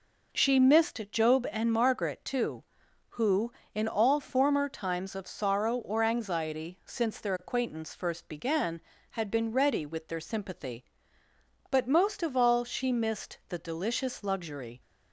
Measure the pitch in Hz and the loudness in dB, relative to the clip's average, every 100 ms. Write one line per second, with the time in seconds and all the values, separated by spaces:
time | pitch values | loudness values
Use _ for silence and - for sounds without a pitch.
0 | _ _ _ - - 269 262 302 320 - | _ _ _ -2 4 6 8 8 4 -6
1 | 202 - 226 262 233 220 233 226 254 254 | -6 2 4 4 2 -2 0 2 2 2
2 | 165 131 - 269 190 120 _ _ _ _ | -2 -4 -4 -2 -2 -4 _ _ _ _
3 | _ - 220 190 233 - _ 214 220 - | _ 0 2 2 0 -8 _ -4 -2 2
4 | 240 285 - 254 277 285 285 - 190 180 | 4 2 0 2 2 2 0 -4 -4 -2
5 | 190 190 185 - 196 202 220 247 175 220 | -4 -8 -10 -4 0 0 0 -2 -2 0
6 | 226 240 202 165 156 156 160 185 - - | 0 0 -2 -4 -2 -6 -8 -12 -16 -2
7 | 226 - 208 185 - 247 240 160 160 - | -2 -2 -4 -4 -2 -2 -2 -6 -10 -4
8 | 175 165 _ 151 240 311 180 170 _ _ | -4 -4 _ -6 -2 0 0 -4 _ _
9 | _ - 208 226 226 233 285 226 151 160 | _ -6 -2 0 0 2 2 0 -4 -8
10 | - 165 - 214 196 185 131 120 _ _ | -6 -8 -4 -6 -4 -8 -6 -8 _ _
11 | _ _ _ _ _ _ _ 269 220 311 | _ _ _ _ _ _ _ 0 4 2
12 | 415 - 320 254 240 240 240 - 262 240 | 2 0 -2 2 4 2 -2 -4 -2 0
13 | 220 214 - - _ 175 - 165 202 240 | 0 -2 -8 -16 _ -8 -6 -4 -4 -2
14 | 262 - 202 190 165 143 120 120 _ _ | -4 -4 -2 -2 -4 -8 -8 -12 _ _
15 | _ | _